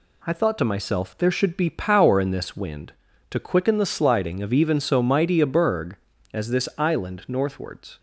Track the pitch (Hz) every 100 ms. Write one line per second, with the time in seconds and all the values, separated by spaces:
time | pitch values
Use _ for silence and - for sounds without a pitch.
0 | _ _ - - 220 220 120 101 - 95
1 | 92 - 175 - 185 170 175 - - 208
2 | 156 98 95 92 87 - 92 73 78 _
3 | _ _ _ 123 - 180 180 214 196 -
4 | 143 113 85 92 101 127 156 151 - 135
5 | 123 139 170 170 143 151 160 85 85 101
6 | _ _ _ 107 104 123 - - 151 151
7 | 90 92 - 127 143 - - - - -